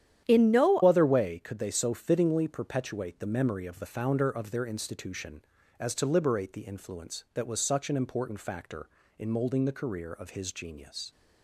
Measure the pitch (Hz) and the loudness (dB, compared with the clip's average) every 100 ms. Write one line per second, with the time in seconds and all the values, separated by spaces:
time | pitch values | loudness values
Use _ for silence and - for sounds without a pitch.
0 | _ _ - 233 226 233 330 392 180 175 | _ _ 4 6 8 6 6 8 8 8
1 | 147 135 95 85 - 110 107 - 120 117 | 6 6 2 -4 -10 -6 -4 0 -2 -2
2 | - 170 165 160 156 - 113 131 - 104 | 2 4 4 2 -2 -6 -4 -4 -4 -8
3 | 90 - 101 117 131 98 90 87 98 120 | -8 -8 -4 0 2 0 -6 -10 -10 -4
4 | 127 139 135 117 107 120 120 107 - 113 | 0 2 0 -2 -6 -6 -4 -6 -8 -10
5 | 98 90 - 76 _ _ _ _ 120 - | -10 -10 -12 -14 _ _ _ _ -6 -2
6 | 139 170 151 110 95 107 113 98 - 90 | 2 2 2 0 -2 -10 -10 -12 -10 -12
7 | - - _ - 117 110 - 139 - 143 | -10 -14 _ -8 -4 -4 0 0 0 -2
8 | 123 120 127 104 - 90 - 78 - _ | -2 -4 -6 -6 -8 -10 -10 -14 -14 _
9 | _ - 107 113 123 131 135 135 139 90 | _ -10 -4 -2 0 0 -2 -4 -6 -6
10 | 82 87 92 101 92 - 85 73 69 - | -8 -12 -10 -8 -8 -10 -12 -14 -14 -14
11 | - _ _ _ | -14 _ _ _